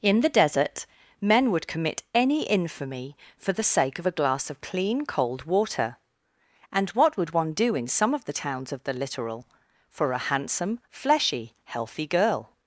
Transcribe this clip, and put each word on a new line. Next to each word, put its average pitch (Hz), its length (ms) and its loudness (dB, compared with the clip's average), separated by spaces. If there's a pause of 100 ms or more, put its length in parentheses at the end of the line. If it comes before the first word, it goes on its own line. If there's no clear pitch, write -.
In 208 200 4
the 302 80 4
desert, 156 580 2 (340)
men 220 300 4
would 165 160 0
commit 160 340 -2 (140)
any 269 320 2
infamy 143 680 -2 (220)
for - 160 -4
the 196 100 -2
sake 135 360 0
of 170 80 -2
a 175 40 2
glass 139 380 0
of 139 100 -10
clean, 214 460 -2
cold 127 380 -2
water, 160 540 -2 (760)
and 196 200 0
what 294 260 4
would 165 140 0
one 160 220 0
do 214 220 2
in 123 120 -2
some 220 260 0
of 294 120 -6
the - 80 -6
towns 131 380 -6
of 135 120 -8
the 135 100 -4
littoral, 123 520 -6 (440)
for 143 220 0
a 127 60 -2
handsome, 175 720 -2
fleshy, 208 680 0 (100)
healthy 120 420 -6
girl? 175 440 0 (160)